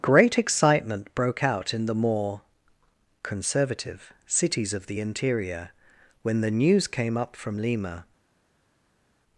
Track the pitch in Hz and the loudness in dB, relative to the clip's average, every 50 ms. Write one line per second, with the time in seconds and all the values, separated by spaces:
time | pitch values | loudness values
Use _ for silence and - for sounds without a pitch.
0 | - - 131 156 233 240 - 247 220 - - - - 151 151 151 - 110 107 98 | 4 8 8 8 8 8 4 0 0 0 0 4 6 6 4 4 2 -4 -6 -6
1 | 104 - _ - 123 123 123 - 143 135 117 95 - - - 113 110 110 110 110 | -8 -6 _ -2 0 0 0 0 0 0 0 -2 -4 -4 -4 -2 -2 0 0 2
2 | 113 117 110 107 104 101 101 101 _ _ _ _ _ _ _ _ _ _ _ _ | 2 2 2 0 -2 -4 -6 -8 _ _ _ _ _ _ _ _ _ _ _ _
3 | _ _ _ _ - - 104 98 95 - - 139 143 127 113 - - 92 85 98 | _ _ _ _ -10 -8 -8 -6 -4 -2 0 0 0 0 -2 -8 -8 -10 -12 -14
4 | - - - _ _ - - - 180 165 - - 110 98 104 98 - - 104 104 | -18 -20 -20 _ _ -4 -2 0 0 0 0 -2 -2 -4 -4 -6 -6 -6 -6 -4
5 | 107 107 104 - 135 135 123 113 98 92 87 85 85 - _ _ _ _ _ - | -4 -4 -4 -2 -2 0 0 0 -2 -4 -6 -8 -10 -14 _ _ _ _ _ -20
6 | - _ _ _ _ 113 110 113 110 110 107 113 131 165 202 196 - - - - | -20 _ _ _ _ 0 0 2 0 0 2 2 4 4 4 4 2 -2 -4 -4
7 | 117 117 113 117 120 - - - - 113 104 104 107 120 120 110 98 90 85 85 | -2 -2 -2 -4 -4 -6 -10 -12 -10 -8 -6 -4 -2 -2 -2 -2 -4 -6 -8 -12
8 | 82 _ _ _ _ _ _ _ _ _ _ _ _ _ _ _ _ _ _ _ | -14 _ _ _ _ _ _ _ _ _ _ _ _ _ _ _ _ _ _ _
9 | _ _ _ _ _ _ _ | _ _ _ _ _ _ _